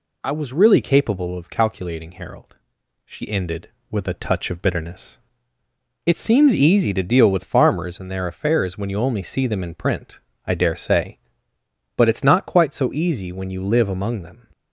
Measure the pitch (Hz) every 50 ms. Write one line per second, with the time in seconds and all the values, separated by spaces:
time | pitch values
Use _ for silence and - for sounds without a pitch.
0 | _ _ _ _ - 127 151 156 147 117 123 151 196 233 214 139 - - 135 143
1 | - - 101 92 90 90 90 90 85 _ - - 113 110 - - 92 87 82 80
2 | 82 82 - - - - 98 104 - _ - _ _ _ _ _ _ _ _ _
3 | _ _ - - 120 - 107 98 90 82 82 82 - _ _ _ _ _ - 104
4 | 92 92 87 _ - - 92 90 - - 90 87 - 98 87 85 80 82 85 -
5 | - - - _ _ _ _ _ _ _ _ _ _ _ _ _ _ _ _ _
6 | _ 170 165 - - - 226 277 302 285 214 - 139 156 196 208 165 107 95 95
7 | 90 95 117 131 117 101 95 92 - _ - 123 143 160 110 90 85 87 85 -
8 | 95 92 92 95 92 87 - _ - 143 160 147 98 90 85 104 101 98 98 101
9 | 117 135 123 101 92 - - 135 135 120 110 98 92 87 85 - - 143 110 71
10 | - - - - _ _ _ _ _ - 92 85 90 85 76 - - - 98 87
11 | - - - _ _ _ _ _ _ _ _ _ _ _ _ _ _ _ _ -
12 | 120 113 110 - - 135 160 196 - - - 180 165 143 - - 135 104 82 147
13 | 170 180 151 104 95 90 90 92 95 95 92 92 95 98 113 120 110 98 95 92
14 | 95 110 120 101 85 - - - _ _ _ _ _ _